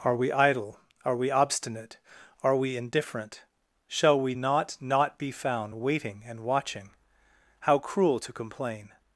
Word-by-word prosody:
Are 125 - +3
we 125 +1 +1
idle? 135 -7 +3 0.3
Are 130 - +1
we 125 +2 0
obstinate? 120 -5 0 0.4
Are 135 0 +4
we 130 -1 0
indifferent? 120 -3 -4 0.4
Shall 150 -3 +5
we 130 -1 -1
not 135 +4 0
not 135 +2 +2
be 140 -2 -5
found 120 -5 -4
waiting 115 -3 -3
and 115 -1 -13
watching? 120 -5 -2 0.7
How 145 -1 +5
cruel 185 +6 +2
to 125 - -9
complain!" 110 -3 -8
130 Hz, 145 wpm, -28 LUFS, 115-140 Hz, 0.7 s, Shall